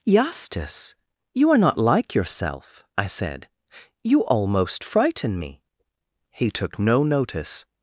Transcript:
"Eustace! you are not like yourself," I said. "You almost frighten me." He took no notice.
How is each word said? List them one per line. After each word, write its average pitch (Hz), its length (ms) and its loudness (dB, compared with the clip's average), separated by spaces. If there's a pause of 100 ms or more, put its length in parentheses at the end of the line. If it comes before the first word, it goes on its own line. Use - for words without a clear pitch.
"Eustace! - 880 0 (380)
you 294 180 2
are 302 60 6
not 180 200 4
like 123 380 0
yourself," 82 680 -4 (140)
I 98 100 -4
said. 76 400 -4 (560)
"You 269 180 2
almost 101 640 0
frighten 208 560 -2
me." 71 240 -10 (720)
He 117 200 -2
took - 280 -8
no 113 240 2
notice. 139 640 -4 (180)